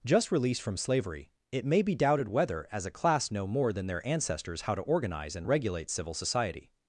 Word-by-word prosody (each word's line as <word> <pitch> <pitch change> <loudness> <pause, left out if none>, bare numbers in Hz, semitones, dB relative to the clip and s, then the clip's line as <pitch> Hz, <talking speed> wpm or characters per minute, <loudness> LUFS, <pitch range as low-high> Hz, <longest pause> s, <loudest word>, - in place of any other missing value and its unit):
Just 215 +6 +4
released 125 -8 +2
from 105 -5 -4
slavery, 90 - -1 0.2
it 130 -1 -2
may 160 +10 +4
be 205 -1 +1
doubted 145 -3 +3
whether - - 0
as 105 -2 -5
a - - -7
class 155 -6 +2
know 100 -3 -3
more 120 +4 +1
than 100 -2 -5
their 90 +2 -4
ancestors 135 - -2
how - - -1
to - - -4
organize 75 -3 -1
and 85 0 -8
regulate 90 - 0
civil - - -3
society. - - -2
125 Hz, 210 wpm, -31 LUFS, 90-145 Hz, 0.2 s, Just